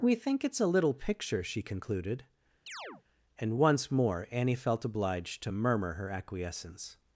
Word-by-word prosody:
"We 240 0 +6
think 275 +4 -1
it's 275 -2 +1
a 220 - +5
little 170 -7 +4
picture," 210 - -2
she 105 +5 -4
concluded, 100 +5 -5 1.1
and 110 +3 -1
once 145 -2 +5
more 115 -10 +2
Annie 125 +1 +2
felt 120 -2 -1
obliged 95 -6 -3
to 110 - -4
murmur 100 -4 +1
her 95 +2 -6
acquiescence. 95 -3 -7
115 Hz, 150 wpm, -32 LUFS, 95-145 Hz, 1.1 s, We